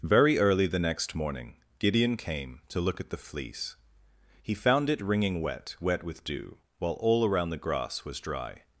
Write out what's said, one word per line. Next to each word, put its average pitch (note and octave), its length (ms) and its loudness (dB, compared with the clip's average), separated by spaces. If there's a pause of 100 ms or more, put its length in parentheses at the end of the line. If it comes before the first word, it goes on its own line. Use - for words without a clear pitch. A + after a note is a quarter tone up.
Very A#2+ 360 6
early G2 260 6
the F2+ 140 0
next E2 340 -2
morning, C#2 440 -6 (200)
Gideon A#2 400 2
came C#2 520 -8
to F2+ 120 -4
look F2 180 -2
at - 120 -10
the - 100 -8
fleece. - 540 -10 (680)
He G#2+ 140 -4
found C#3 340 2
it D3+ 100 -2
wringing G2+ 420 0
wet C#2 380 -6
wet F2 240 0
with E2 200 -10
dew, A#1 340 -8 (220)
while F2 180 -2
all A2+ 260 4
around F2+ 280 2
the D#2+ 120 -6
grass C2+ 400 -4
was C2+ 160 -10
dry. A#1+ 440 -8 (160)